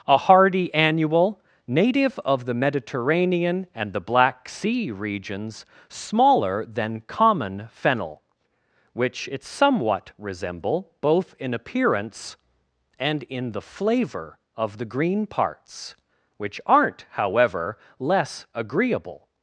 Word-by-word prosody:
a 140 - +8
hardy 190 0 +6
annual, 160 +5 +3 0.3
native 250 - +2
of 135 -2 +1
the 125 - -3
Mediterranean 155 - 0
and 105 -3 -6
the - - -3
Black 125 +2 +3
Sea 225 +2 -3
regions, 100 +1 -8 0.2
smaller 220 - +2
than 110 -1 -5
common 110 - +1
fennel, 115 - -2 0.7
which 125 +2 -3
it 135 - -9
somewhat 280 -7 +1
resemble 100 - -5
both 160 +5 +1
in 130 -2 -5
appearance 115 - -2 0.6
and 150 0 -2
in 125 -3 -7
the 100 - -6
flavor 215 - -3 0.2
of 110 -2 -4
the 120 - -6
green 165 - -1
parts, - - -5 0.4
which - - -8
aren't, - - +4
however, - - +1 0.2
less - - -1
agreeable. - - -3
140 Hz, 110 wpm, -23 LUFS, -, 0.7 s, a